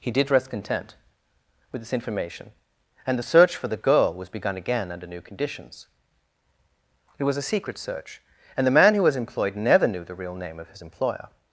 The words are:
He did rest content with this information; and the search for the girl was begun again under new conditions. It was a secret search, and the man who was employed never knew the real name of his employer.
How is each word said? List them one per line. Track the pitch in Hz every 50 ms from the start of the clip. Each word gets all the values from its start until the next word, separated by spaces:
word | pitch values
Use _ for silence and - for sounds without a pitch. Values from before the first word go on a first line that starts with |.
He | - 127
did | 113 131 139 -
rest | 143 127 - -
content | - 104 101 - - 95 - - - _ _ _ _ _ _ _ _ _ _ _ _ _ _ _
with | - 123
this | 113 - 131
information; | 120 - 123 107 98 87 85 - - - 107 _ _ _ _ _ _ _ _ _ _ _
and | - 127 120
the |
search | 120 - - 165 180 170 -
for | - -
the | 110 107
girl | 101 - 131 143 147 110 87 85
was | 90 92 -
begun | - - 87 104 95
again | 92 87 - 123 117 98 90
under | 87 90 87
new | 87 87 87
conditions. | - - 101 - 143 - - - - - - - - _ _ _ _ _ _ _ _ _ _ _ _ _ _ _ _ _ _ _ _ _ _ _ _ _ _ _
It | 143
was | 143 135
a | 143
secret | 135 - 214 202 - - 104
search, | - - - 92 80 - - - - _ _ _ _ _ - -
and | - 131
the | 131
man | 131 151 175 208 214
who | 208
was | 185 160 139
employed | 131 117 - - 123 104 98 98
never | 104 107 120 151 190 185 123
knew | 98 90 85
the | 85 90
real | 90 92 90 90
name | 92 90 82 80 82
of | 82 -
his | - -
employer. | 85 82 - - 131 123 101 - - - _ _ _ _